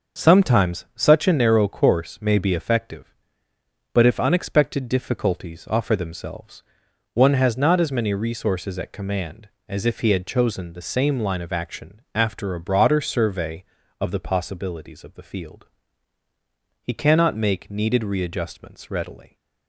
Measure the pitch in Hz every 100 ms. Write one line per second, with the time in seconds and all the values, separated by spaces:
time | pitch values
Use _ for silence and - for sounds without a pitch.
0 | _ - - 196 190 117 92 87 - -
1 | - 151 - 156 117 113 104 - 135 98
2 | - - 107 107 95 85 - 117 _ 76
3 | - _ _ _ _ _ _ _ _ 123
4 | 120 - 123 175 - 151 143 139 123 127
5 | - 123 101 87 87 82 - 113 - 104
6 | 85 82 85 80 - - _ _ _ _
7 | _ - 135 135 127 113 143 175 156 127
8 | 110 101 117 117 110 92 - 90 - -
9 | 98 101 85 - - _ - 101 113 -
10 | 113 95 90 127 123 - 87 85 - 123
11 | 143 135 104 90 87 85 85 - - -
12 | _ 107 110 - 98 87 85 95 117 151
13 | - 123 110 92 80 82 _ _ _ _
14 | 98 98 - 92 - 90 95 82 78 76
15 | - - - 98 80 98 _ _ _ _
16 | _ _ _ _ _ _ _ _ - 117
17 | 151 160 170 110 104 95 - 104 107 120
18 | 104 95 90 90 85 - - - - 92
19 | 82 - - _ _ _